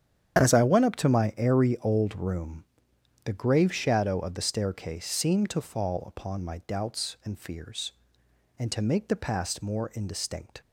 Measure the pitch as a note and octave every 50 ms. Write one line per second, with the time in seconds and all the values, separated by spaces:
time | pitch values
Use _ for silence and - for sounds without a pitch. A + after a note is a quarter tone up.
0 | _ _ _ _ _ _ _ - C3+ B2 - A#2+ A#2+ B2+ E3+ A3+ B3+ A#3+ G#3+ -
1 | - C#3+ B2 A#2 A2 G#2+ - - A#2+ B2 B2+ C3 B2+ B2 A#2+ - - A2 A2 A2
2 | G#2+ G2+ - E2 F2 F#2+ F#2 F2 D#2 D#2 D#2 D#2+ - _ _ _ _ _ _ _
3 | _ _ _ _ _ - G2+ - - A#2+ C3+ D3+ F3+ F#3 - - - C#3 A#2+ A2
4 | G#2 G2 F#2+ F2+ - F#2 F#2 F#2 - - - A2 G#2 G2 F#2+ - - E2 D#2+ F2
5 | - - - - - D#3 F3+ G3+ G#3 F#3+ - D#3+ - - - A2+ G2+ F2+ F2+ -
6 | - - - - - F#2+ G2 G2 F2+ E2+ E2 E2+ - - G#2 G2 G#2+ A#2+ - -
7 | - - - _ _ G#2+ G2+ - - - E2 E2 - - A2+ - - - _ _
8 | _ _ _ _ _ _ _ _ _ _ _ - A#2+ A2 - A2 G#2+ A2 D3+ G#3
9 | G#3 - G#3+ - - - A2 F#2 G2 - - - G#2 G2+ G#2+ A2 A2+ - - A2+
10 | G#2 F#2 G2 - - - - E2 E2+ - _ - _ _